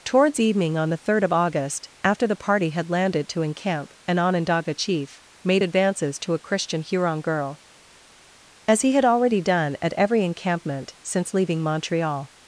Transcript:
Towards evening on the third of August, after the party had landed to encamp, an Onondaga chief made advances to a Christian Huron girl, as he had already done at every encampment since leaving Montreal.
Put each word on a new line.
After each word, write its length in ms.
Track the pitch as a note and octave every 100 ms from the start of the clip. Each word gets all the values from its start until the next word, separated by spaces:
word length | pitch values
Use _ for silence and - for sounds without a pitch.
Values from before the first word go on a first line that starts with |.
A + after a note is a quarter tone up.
Towards 360 | - B3+ D4 D4
evening 380 | A3 G3+ E3+ D#3+
on 120 | D#3+
the 80 | E3
third 260 | - G#3+
of 80 | F#3+
August, 580 | E3+ F3 D#3 C#3 - - -
after 240 | F#3+ G#3 A3+
the 80 |
party 360 | G3+ - G3+ E3
had 180 | D#3+ E3+
landed 380 | F3 F#3+ E3 D3
to 120 | E3+
encamp, 520 | D#3 D3+ G3+ D#3 C#3 - -
an 120 | F3+
Onondaga 540 | F3 F#3 E3+ E3 D#3+
chief 480 | D3+ - E3+ C#3 - - -
made 200 | F#3 F#3+
advances 580 | F#3 F#3 G3 F#3+ D3 C#3
to 120 | -
a 60 | E3
Christian 440 | - G3 - D#3+
Huron 380 | D#3 F#3 F3 D#3
girl, 400 | D#3+ D#3 C#3 D3 - - - - - - - - - - -
as 140 | A3
he 100 | C4
had 120 | C4+
already 360 | B3+ A#3+ B3 G#3+
done 360 | E3+ F3 D3 C#3
at 120 | E3
every 300 | - G3+ A3+
encampment 720 | F3+ E3+ F#3 E3+ D3+ C3+ B2 -
since 300 | - F#3 F3
leaving 300 | F#3+ F3 D#3+
Montreal. 680 | D#3 D#3 - E3 D#3+ C#3+ C#3 -